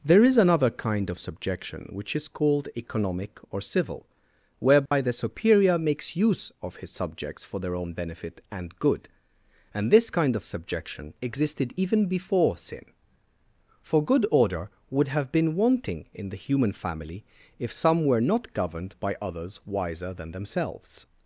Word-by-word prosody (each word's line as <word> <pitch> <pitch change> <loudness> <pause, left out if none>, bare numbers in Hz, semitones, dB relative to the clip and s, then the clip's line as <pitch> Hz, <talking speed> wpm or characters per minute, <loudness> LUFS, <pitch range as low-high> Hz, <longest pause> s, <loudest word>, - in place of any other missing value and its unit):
There 170 +8 +8
is 260 +1 +7
another 170 - +6
kind 105 -6 -2
of 90 - -8
subjection - - -6
which 100 +6 -6
is 150 0 -1
called 145 -2 +1
economic 105 -4 -4
or 100 - -4
civil, 100 - -2 0.5
whereby 140 +1 +5
the 125 -1 0
superior 200 - +4
makes 155 0 0
use 205 +1 +1
of - - -9
his - - -8
subjects - - -6
for 100 - -7
their 90 -1 -4
own 90 -1 -5
benefit 85 -1 -8
and 90 -4 -9
good; - - +1 0.6
and 105 +1 -2
this 225 +1 +8
kind 140 -9 +2
of 90 - -7
subjection 75 -2 -7
existed 135 +1 -1
even 190 +2 +2
before 185 - +1
sin. - - -5 1.0
For 155 -2 +1
good 260 - +4
order 90 +2 +3 0.2
would 140 +2 +2
have 135 -2 -2
been 160 0 +2
wanting 245 +5 +1
in 100 -3 -8
the 95 0 -10
human 135 -7 +2
family 85 0 -8 0.3
if 120 - -5
some 160 0 +4
were 125 -5 +4
not 225 - +1
governed 90 +2 -5
by 100 -1 -2
others 85 +2 -7
wiser 90 -3 -4
than 80 -3 -11
themselves. 100 +2 -5
125 Hz, 160 wpm, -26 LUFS, -, 1.0 s, There